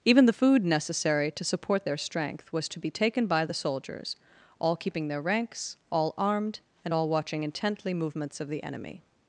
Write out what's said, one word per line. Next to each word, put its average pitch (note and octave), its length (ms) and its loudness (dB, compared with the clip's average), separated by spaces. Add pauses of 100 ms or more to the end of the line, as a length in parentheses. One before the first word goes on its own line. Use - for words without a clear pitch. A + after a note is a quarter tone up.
Even B3 220 8
the A#3 80 8
food C4 320 4
necessary D3+ 680 0
to - 120 -10
support G3 420 -2
their D3 140 -2
strength D3 560 -6
was D#3+ 160 -4
to - 100 -10
be D#3+ 120 -4
taken A3+ 360 0
by D#3+ 180 2
the D#3+ 80 -6
soldiers, - 640 -6 (420)
all E3 180 0
keeping D#3 300 -4
their D3 140 -4
ranks, G#3+ 560 -4 (140)
all D#3+ 260 0
armed, G#3 440 -2 (240)
and E3 80 -2
all D#3+ 180 2
watching D#3 340 -2
intently G3 520 -4
movements D3+ 460 -4
of C#3+ 80 -6
the C#3+ 140 -6
enemy. C#3 400 -10 (260)